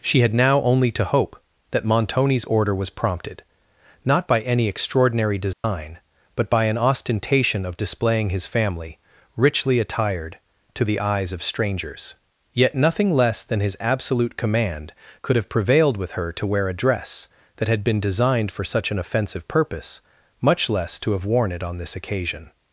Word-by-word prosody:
She 135 - +4
had 120 -2 +3
now 135 +4 +5
only 125 0 +3
to - - 0
hope, - - 0 0.3
that - - -1
Montoni's 115 +3 +2
order 110 -2 +1
was 95 0 -3
prompted, 90 -2 -5 0.6
not - - +2
by 115 - +3
any 120 -1 +1
extraordinary 115 0 +2
design, 95 -4 -5 0.4
but 120 -3 -1
by 115 -1 +3
an 110 +1 0
ostentation 120 -3 +1
of 90 -1 -8
displaying 110 +2 0
his 95 -2 0
family, 85 -9 -3 0.4
richly 130 -1 +3
attired, 100 -7 -3 0.3
to - - 0
the 105 -1 -1
eyes 100 -2 0
of 90 -2 -7
strangers; 100 -6 -2 0.4
yet 130 +3 +4
nothing 165 +7 +2
less 120 -5 +3
than 110 - -2
his 100 -1 -1
absolute 120 0 0
command 105 -9 -2 0.3
could 130 - 0
have 115 -5 0
prevailed 130 +4 +3
with 95 -2 -7
her 85 -1 -4
to 105 - -4
wear 100 -1 0
a - - -4
dress, 125 +5 0 0.3
that 110 - -2
had 110 -2 +1
been 110 -1 +1
designed 105 +1 +1
for 100 - -6
such 85 - 0
an 105 - -3
offensive 95 -1 -1
purpose, 155 -1 -1 0.4
much - - +3
less - - -1
to - - -3
have 95 -2 -2
worn 115 -1 +1
it 85 - -7
on 90 -1 -6
this 85 +1 -2
occasion. 95 -2 -6
110 Hz, 170 wpm, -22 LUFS, 95-120 Hz, 0.6 s, now